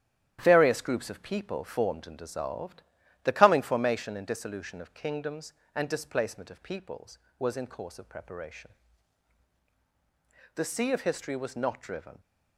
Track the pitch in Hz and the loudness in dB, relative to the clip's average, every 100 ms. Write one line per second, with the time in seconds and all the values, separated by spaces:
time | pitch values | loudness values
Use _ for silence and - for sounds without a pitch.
0 | _ _ _ - 170 170 147 113 - 117 | _ _ _ 2 8 10 8 4 -2 -4
1 | - 98 - 202 196 78 76 - 104 82 | -4 -12 -6 -6 -4 -8 -4 -2 0 -2
2 | 82 82 85 78 67 - 180 - _ _ | -12 -14 -10 -6 -6 -6 -10 -14 _ _
3 | _ _ - - 208 156 - 120 120 113 | _ _ -4 8 8 8 2 0 2 0
4 | - 101 98 113 107 101 92 87 82 - | -4 -8 -6 -6 -6 -8 -10 -12 -14 -8
5 | 151 147 147 151 156 _ _ 139 147 151 | -6 -6 -6 -10 -16 _ _ -6 -4 -4
6 | - 131 110 - 90 98 - 190 - 73 | -2 -2 -2 -6 -16 -18 -10 -10 -8 -14
7 | - - _ _ 123 123 123 - 90 - | -14 -20 _ _ -4 -4 -10 -10 -12 -12
8 | - - - 90 78 - - _ _ _ | -14 -16 -12 -12 -12 -14 -20 _ _ _
9 | _ _ _ _ _ _ _ _ _ _ | _ _ _ _ _ _ _ _ _ _
10 | _ _ _ _ - - 156 - 247 262 | _ _ _ _ -12 -4 -4 0 0 2
11 | 180 - - 135 127 120 127 120 - 85 | 0 -2 -4 -4 -4 -2 -2 -2 -8 -8
12 | 73 - _ _ _ | -10 -20 _ _ _